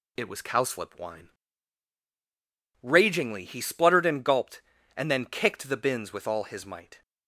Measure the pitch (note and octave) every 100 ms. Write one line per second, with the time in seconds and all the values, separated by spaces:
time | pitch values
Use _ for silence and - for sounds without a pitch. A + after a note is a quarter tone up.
0 | _ - G#2 G2+ - A#2+ B2+ - E2+ -
1 | F2 E2 E2+ _ _ _ _ _ _ _
2 | _ _ _ _ _ _ _ _ B2 E3
3 | G#3 E3+ B2 G#2 F2 B2+ - - E3+ F3+
4 | E3+ C#3+ B2 C3+ - - _ _ _ -
5 | D3+ C3+ A#2+ - G#3+ - C3+ C3 C#3 B2
6 | G#2 G2+ A2+ A2 G2 G#2 F#2+ F2 F2 -
7 | _ _